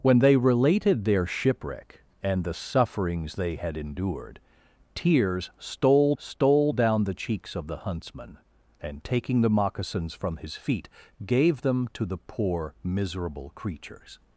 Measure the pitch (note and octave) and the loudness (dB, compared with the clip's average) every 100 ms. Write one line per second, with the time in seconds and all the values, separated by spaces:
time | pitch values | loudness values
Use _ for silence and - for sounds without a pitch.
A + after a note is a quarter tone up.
0 | C3 B2 C#3 C3+ B2+ A#2+ C#3 G3+ G#3 C#3 | 6 6 8 6 6 4 4 4 2 2
1 | G2+ G2+ F2+ - C3 - D2 A#1+ - - | 2 2 2 0 0 0 -6 -10 -14 -20
2 | _ _ G2 F#2+ F2 - - C3 A#2 - | _ _ -2 -2 -2 -6 -2 2 2 0
3 | F2+ E2+ D#2 - F2 E2 E2 D#2 D2 D2 | -2 -2 -6 -4 -4 -4 -6 -6 -8 -4
4 | F#2+ C#2+ A1 - _ _ _ _ _ - | -4 -4 -10 -18 _ _ _ _ _ -2
5 | E3+ D3+ G2 F2+ - _ - - C3+ C#3 | 2 4 2 -2 -6 _ -16 0 4 6
6 | C#3+ D3 - - C3+ D3 D3 A#2 A2+ A2 | 4 0 -6 0 2 4 2 0 0 2
7 | G2 F#2 - G#2 - F2+ D#2+ D#2 G#2 E2+ | 0 -4 -4 -6 -4 -8 -6 -8 -6 -8
8 | - - A#2 - _ _ _ _ - D2 | -10 -16 -16 -18 _ _ _ _ -12 -10
9 | - B2 - B2 A2+ G#2 G2 - F#2+ F#2 | -4 -4 0 2 4 4 0 -2 -6 -4
10 | E2 - F#2 D#2 D#2+ - - G#2+ - - | -6 -6 -6 -6 -10 -8 -4 -4 -6 -20
11 | - _ G2 B2 E3 C#3+ C3+ B2+ B2 - | -20 _ -2 2 2 2 0 0 -4 -4
12 | G2+ F2+ - - G2+ E2+ D#2 - F2+ F#2+ | -4 -6 -8 -4 -2 -2 -6 -8 -4 -2
13 | G2 F#2 F2 C#2+ C#2 - G#2+ D2 - - | -2 -4 -6 -8 -12 -10 -8 -8 -14 -20
14 | - - _ | -20 -20 _